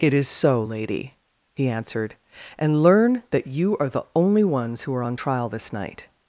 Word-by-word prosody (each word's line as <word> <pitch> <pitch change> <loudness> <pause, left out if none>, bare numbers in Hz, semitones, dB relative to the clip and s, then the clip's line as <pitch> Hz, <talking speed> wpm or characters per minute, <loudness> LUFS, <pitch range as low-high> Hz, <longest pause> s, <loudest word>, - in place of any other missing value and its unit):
"It 150 -3 +4
is 140 -1 +2
so, 135 -5 +2
lady," 110 +4 -6 0.4
he 135 -2 -1
answered, 115 -2 -4 0.4
"and 155 0 +2
learn 225 +8 +6
that - - 0
you 175 +10 0
are 145 -1 0
the - - -4
only 200 +6 +5
ones 120 - -2
who 135 - -4
are 125 - -2
on 120 0 -4
trial 125 -2 -2
this 110 +1 -9
night. - - -9
135 Hz, 190 wpm, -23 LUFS, 120-160 Hz, 0.4 s, learn